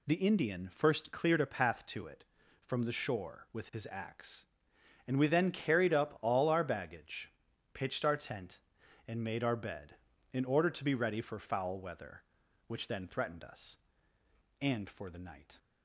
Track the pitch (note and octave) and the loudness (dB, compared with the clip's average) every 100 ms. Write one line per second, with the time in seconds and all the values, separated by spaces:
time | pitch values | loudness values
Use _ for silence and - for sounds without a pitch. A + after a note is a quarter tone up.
0 | - F3 F#3+ G#3+ A2+ F2+ F#2 - D3+ D3+ | 0 2 4 4 2 0 -6 4 4 4
1 | - - E3+ E3 C#3 - B2 - - A2+ | -4 -2 2 4 2 4 2 2 -6 -10
2 | E2 C2+ - _ _ _ - B2 A#2 A2+ | -10 -14 -20 _ _ _ -4 0 0 0
3 | - A#2 E2+ A#1 - A2+ - A2 - F#2+ | -2 -2 -4 -12 -10 -10 -8 -8 -6 -8
4 | E2 - - - - _ _ _ - - | -10 -12 -12 -12 -16 _ _ _ -20 -16
5 | - C3+ D3 E3+ F#3 F3+ - E3 F#3 D3+ | -2 4 6 6 4 0 2 4 6 4
6 | D3 - A2 B2 D#3 D#3+ D3 G#2+ E2+ E2 | 2 0 2 4 4 4 2 -2 -4 -14
7 | - - - _ _ _ _ - C3+ - | -12 -12 -12 _ _ _ _ -6 -4 0
8 | D3+ D3 - G#2 F#2 - _ _ - - | 0 0 -4 -8 -8 -16 _ _ -20 -20
9 | - A#2 A2 A2+ A#2+ A#2 G#2 D#2 D2 - | -8 -4 -2 0 0 0 -4 -8 -12 -20
10 | _ _ _ B2+ B2+ C#3 E3+ - C#3 C3 | _ _ _ -4 2 4 4 0 -2 0
11 | A#2 G#2+ - G#2 - G2+ F#2 F#2+ F#2 F2 | 0 -2 -4 -10 -4 -2 -2 -4 -8 -12
12 | C#2+ - _ _ _ _ _ A#2 - G#2 | -14 -18 _ _ _ _ _ -8 -4 -6
13 | F#2 - G#2+ E2+ - - - - _ _ | -4 -4 -4 -6 -16 -14 -16 -16 _ _
14 | _ _ _ _ _ _ C#3 A#2+ G2 - | _ _ _ _ _ _ 0 0 -4 -10
15 | G2 E2+ F2+ D2 D#2 - _ _ | -12 -10 -12 -14 -20 -20 _ _